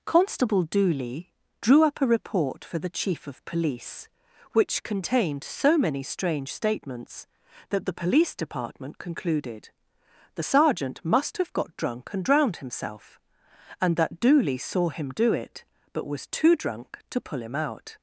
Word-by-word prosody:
Constable 255 - +3
Dooley 165 -4 -1 0.3
drew 275 +8 +8
up 300 -2 +1
a 270 - +4
report 190 - 0
for 165 - -4
the 180 - -4
Chief 180 -2 -3
of 140 - -12
Police 160 -7 -4 0.4
which 440 - +3
contained 195 - -1
so 300 +4 +3
many 155 - +1
strange 145 -1 -3
statements 140 - -4 0.4
that 200 -2 -1
the 190 - -2
Police 250 - +2
department - - -7
concluded 155 - -4 0.6
the 160 - -5
sergeant 260 - +3
must 255 - +1
have 365 -2 -2
got 160 - -3
drunk 120 - -5
and 190 -2 -2
drowned 275 - +4
himself, 115 -5 -8 0.6
and 175 -2 +2
that 165 0 0
Dooley 240 - +5
saw 175 +3 0
him 145 -2 -6
do 230 - +2
it, - - -6 0.3
but - - -3
was - - -6
too 330 +2 +5
drunk - - -7
to 250 - -1
pull 140 - -7
him 115 +3 -9
out. 155 -1 -5
175 Hz, 155 wpm, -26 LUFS, -, 0.6 s, drew